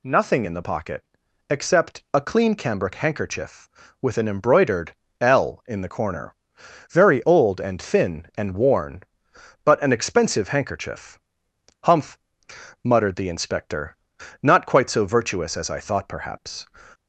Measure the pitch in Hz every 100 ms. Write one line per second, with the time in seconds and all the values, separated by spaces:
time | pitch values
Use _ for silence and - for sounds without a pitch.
0 | 131 156 220 151 98 85 87 80 - 73
1 | _ _ _ _ _ 139 - 175 160 -
2 | _ 143 - 226 226 208 131 101 95 -
3 | 151 147 95 - 76 - _ _ - _
4 | 131 113 110 98 117 160 180 90 82 _
5 | _ _ 123 131 73 - - 101 92 -
6 | 107 82 55 _ _ _ - - _ 160
7 | 202 135 - 175 110 92 95 92 - 202
8 | 110 80 82 - 104 92 135 107 71 87
9 | _ _ _ - - _ - 147 143 117
10 | - 240 226 120 98 143 - 78 - -
11 | - - _ _ _ _ _ _ - 170
12 | - - _ _ _ - - _ 123 117
13 | 104 92 92 85 - 92 _ 80 73 _
14 | _ _ - - 135 175 - 143 - 123
15 | 98 120 113 95 78 - 80 76 - 98
16 | - 78 - - - - - _ - _